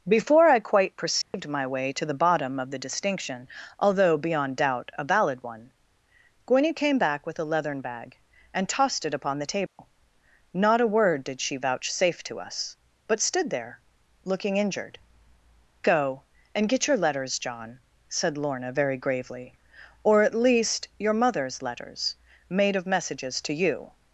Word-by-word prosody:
Before 295 Hz, -, +7 dB
I 260 Hz, -5 st, +8 dB
quite 205 Hz, -3 st, +2 dB
perceived 170 Hz, +2 st, -2 dB
my 140 Hz, -2 st, -3 dB
way 130 Hz, +1 st, -3 dB
to 165 Hz, -, -4 dB
the 150 Hz, -2 st, -4 dB
bottom 145 Hz, -5 st, +2 dB
of 130 Hz, +1 st, -6 dB
the 135 Hz, -, -7 dB
distinction 135 Hz, -2 st, -4 dB, 0.3 s
although 195 Hz, -5 st, +4 dB
beyond 145 Hz, -4 st, -2 dB
doubt 130 Hz, -5 st, 0 dB
a 145 Hz, -, -4 dB
valid 135 Hz, -2 st, +2 dB
one 120 Hz, +1 st, -14 dB, 0.7 s
Gwenny 270 Hz, +6 st, +4 dB
came 290 Hz, -1 st, +2 dB
back 145 Hz, -, +1 dB
with 165 Hz, 0 st, -8 dB
a 165 Hz, -, -3 dB
leathern 150 Hz, -3 st, -3 dB
bag, 125 Hz, -1 st, -11 dB, 0.4 s
and 185 Hz, +1 st, -2 dB
tossed 275 Hz, -1 st, +1 dB
it 155 Hz, -1 st, -3 dB
upon 145 Hz, -1 st, -3 dB
the 145 Hz, -1 st, -4 dB
table. 195 Hz, -4 st, -6 dB, 0.6 s
Not 215 Hz, +5 st, +4 dB
a 240 Hz, -, +4 dB
word 190 Hz, -11 st, +2 dB
did 130 Hz, -2 st, -7 dB
she 140 Hz, -, -2 dB
vouchsafe 140 Hz, +7 st, 0 dB
to -, -, -9 dB
us; -, -, -7 dB, 0.3 s
but 220 Hz, 0 st, +1 dB
stood 370 Hz, +9 st, +1 dB
there, -, -, -7 dB, 0.4 s
looking 190 Hz, +1 st, -2 dB
injured. 200 Hz, -2 st, -3 dB, 0.8 s
'Go, 135 Hz, -1 st, +2 dB, 0.3 s
and 210 Hz, 0 st, +1 dB
get 260 Hz, +2 st, +2 dB
your 285 Hz, -, +4 dB
letters, 135 Hz, -, 0 dB
John,' 120 Hz, 0 st, -10 dB, 0.3 s
said 170 Hz, -6 st, -1 dB
Lorna 130 Hz, -4 st, -4 dB
very 140 Hz, -1 st, 0 dB
gravely; 125 Hz, -1 st, -6 dB, 0.4 s
'or 210 Hz, 0 st, +6 dB
at -, -, +2 dB
least 235 Hz, -1 st, +3 dB
your 215 Hz, +1 st, +1 dB
mother's 220 Hz, -, 0 dB
letters, 120 Hz, -, -5 dB, 0.3 s
made 200 Hz, +2 st, +2 dB
of 190 Hz, -, -5 dB
messages 150 Hz, -8 st, -2 dB
to 155 Hz, -, -4 dB
you. 185 Hz, +6 st, -1 dB
155 Hz, 160 wpm, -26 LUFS, 135-205 Hz, 0.8 s, I